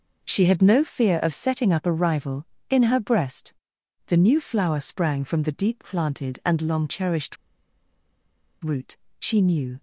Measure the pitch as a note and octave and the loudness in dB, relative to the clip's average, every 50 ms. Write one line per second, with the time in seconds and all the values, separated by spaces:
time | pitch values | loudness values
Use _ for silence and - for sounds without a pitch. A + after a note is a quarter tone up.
0 | _ _ _ _ _ - - - F#3 F3 F#3+ E3+ F#3+ F#3+ G#3+ C4+ D#4 - - - | _ _ _ _ _ -4 0 2 4 4 4 6 6 6 6 4 2 -2 -2 0
1 | A#3+ G3+ F3 D#3+ - E3 - - - C4 B3+ - B3+ G3 F3 D#3 - F3+ E3 D#3+ | 2 2 2 2 0 -2 -4 -2 -4 -4 -2 0 0 0 0 0 0 -2 0 0
2 | F3 E3+ D#3+ D3 - C#3+ C3+ C3+ - _ - - _ _ C4+ C4 A#3+ A3+ B3+ B3+ | 0 0 0 -2 -4 -4 -6 -8 -8 _ -20 -20 _ _ 2 2 2 2 2 0
3 | G#3 - A#3+ F#3+ C#3+ C3 - - - - _ _ _ _ _ _ _ _ _ _ | 0 0 0 0 0 -2 -6 -12 -14 -18 _ _ _ _ _ _ _ _ _ _
4 | _ - E3+ E3+ F3+ G#3 C#4 D#4+ - - - G#3+ F#3 E3+ D#3 D3 - - - - | _ 0 2 4 4 4 2 2 -2 -2 -2 -2 0 0 -2 -2 -4 -6 -4 -2
5 | F3 D#3 C#3+ C#3 C#3 - - D#3 D3+ D#3 C#3+ - G3 A3 A3+ _ - - - F3+ | -2 -2 0 -2 -4 -2 -2 -2 -2 -2 -4 -2 -2 -4 -4 _ -12 -8 -4 -2
6 | D#3+ D3+ C#3+ - C#3 C3 B2+ - _ E3+ E3+ D3+ D#3+ D#3 D#3+ D#3 D#3 D3 - - | -2 -2 -4 -4 -6 -8 -8 -4 _ -2 -2 0 0 -2 -2 -2 -2 -4 -4 -4
7 | F#3 F3+ E3+ D#3 - - - - _ _ _ _ _ _ _ _ _ _ _ _ | -2 -2 -2 -2 -4 -6 -12 -18 _ _ _ _ _ _ _ _ _ _ _ _
8 | _ _ _ _ _ _ _ _ _ _ _ _ - D#3 D3+ C3 B2+ - - _ | _ _ _ _ _ _ _ _ _ _ _ _ -4 -4 -4 -4 -6 -10 -18 _
9 | _ - - _ - - A3+ G#3+ F#3+ F3+ E3+ D3+ C3 B2 B2+ C3+ | _ -20 -16 _ -6 0 2 2 2 2 2 0 -2 -4 -6 -10